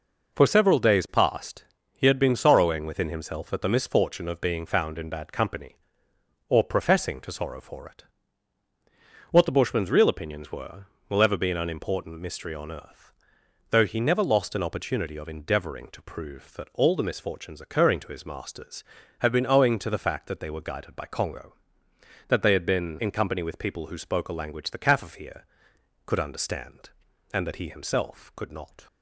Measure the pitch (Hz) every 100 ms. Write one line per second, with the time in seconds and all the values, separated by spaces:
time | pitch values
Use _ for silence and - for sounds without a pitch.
0 | _ _ _ - 139 214 196 143 113 101
1 | 85 - 90 - - - _ _ _ _
2 | 131 135 131 123 151 120 87 80 78 80
3 | 80 82 - 78 - 95 95 120 - 113
4 | 87 - 85 85 90 85 82 92 78 80
5 | 80 80 78 - 110 73 67 _ _ _
6 | _ _ _ _ _ 120 - 104 - 185
7 | - 65 - - 73 65 - 71 71 -
8 | _ _ _ _ _ _ _ _ _ _
9 | _ - - 170 165 135 123 120 92 151
10 | 196 - 80 73 76 76 67 98 98 _
11 | _ 101 107 98 92 87 85 80 - 95
12 | - 82 87 - 87 78 76 78 - _
13 | - _ _ _ _ _ _ 117 107 113
14 | 120 185 180 107 - 101 85 85 - 123
15 | 80 76 76 78 76 104 85 64 60 -
16 | - - 76 69 - - 78 - 143 175
17 | 98 - - 78 - 76 - 143 165 85
18 | - 76 78 69 - - - - _ -
19 | _ _ 120 123 123 139 123 113 110 101
20 | - 73 - 95 78 78 73 69 - -
21 | 71 - 92 73 - _ _ _ _ _
22 | _ - _ 117 107 95 85 92 87 78
23 | 107 107 98 90 82 - 104 85 76 82
24 | - 92 - 85 78 76 - - - 139
25 | 85 - 71 - _ _ _ _ _ _
26 | - 92 73 - - 73 64 - - _
27 | _ _ _ 98 85 - 87 - - 131
28 | 62 - - - - 78 73 - - _